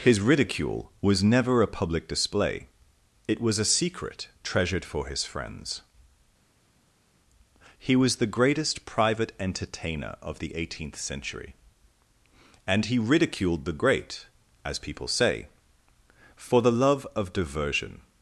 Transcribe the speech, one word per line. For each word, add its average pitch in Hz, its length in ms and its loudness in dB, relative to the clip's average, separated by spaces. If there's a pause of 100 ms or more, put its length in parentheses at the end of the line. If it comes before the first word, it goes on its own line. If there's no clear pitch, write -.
His 117 160 8
ridicule 98 800 0
was 98 240 4
never 123 380 4
a 98 60 6
public 82 400 -4
display; - 640 -2 (580)
it 107 120 0
was 110 200 0
a 104 140 0
secret - 560 -4 (120)
treasured 90 420 -2
for 71 220 -6
his 69 200 -6
friends. - 580 -10 (2000)
He - 160 0
was 131 220 4
the 107 200 -2
greatest 143 500 0
private 110 520 0
entertainer 85 840 -6
of 78 180 -10
the 82 160 -8
eighteenth 80 400 -8
century, - 600 -10 (1080)
and 101 200 2
he 123 120 0
ridiculed 107 680 2
the 85 80 -4
great, - 540 -2 (360)
as 73 160 -6
people 71 300 -10
say, 82 380 0 (920)
for 120 240 4
the 120 100 6
love 135 340 2 (100)
of 98 180 -4
diversion. 71 680 -4 (220)